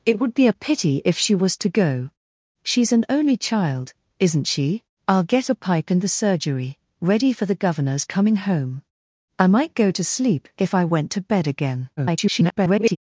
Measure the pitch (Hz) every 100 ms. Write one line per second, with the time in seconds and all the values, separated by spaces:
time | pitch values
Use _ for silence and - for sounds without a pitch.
0 | - 214 254 254 247 - - 302 160 139
1 | - 170 - 196 190 - 196 214 170 127
2 | 131 _ _ _ _ _ - 247 233 233
3 | 226 277 302 240 - 220 165 131 - _
4 | _ _ 180 156 - - 139 214 _ _
5 | - 190 170 254 262 247 185 170 - 180
6 | 196 - 208 180 156 135 127 139 _ _
7 | 170 214 262 233 196 190 190 160 139 139
8 | - 196 208 208 196 170 127 135 _ _
9 | _ _ _ - 185 208 330 - 294 180
10 | 175 - 254 147 - - 190 190 170 165
11 | 151 202 185 202 151 139 139 127 131 -
12 | 131 165 202 - 165 - 180 208 220 175